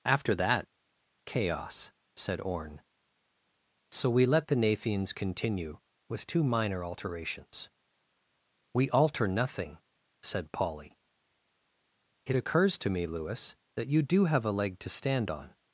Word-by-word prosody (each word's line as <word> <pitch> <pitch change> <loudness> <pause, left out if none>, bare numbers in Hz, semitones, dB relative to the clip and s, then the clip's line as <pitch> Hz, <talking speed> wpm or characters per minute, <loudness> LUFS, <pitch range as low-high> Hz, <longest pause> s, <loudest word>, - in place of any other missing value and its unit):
"After - - +3
that: - - +2 0.6
chaos," - - -3 0.2
said - - -2
Orne. 80 -5 -6 1.1
"So 130 - +2
we 125 +1 +6
let 155 +4 +4
the 145 - +3
Nathians 110 -4 +1
continue... 95 -4 -3 0.3
with - - -7
two 170 - +2
minor 110 -8 +1
alterations." 85 -1 -6 1.0
"We 130 +2 +3
alter 145 -4 +4
nothing," 95 - -2 0.4
said - - -2
Polly. 75 -1 -4 1.3
"It 130 - 0
occurs 165 +9 +4
to - - -1
me, 90 -2 -1
Lewis, 80 -1 -3 0.2
that 115 - -4
you 155 +2 +4
do 185 +7 +5
have 150 -9 +3
a 105 - +1
leg 100 -2 -1
to - - -6
stand 130 -7 +2
on. 70 -3 -9
110 Hz, 130 wpm, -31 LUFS, 90-135 Hz, 1.3 s, we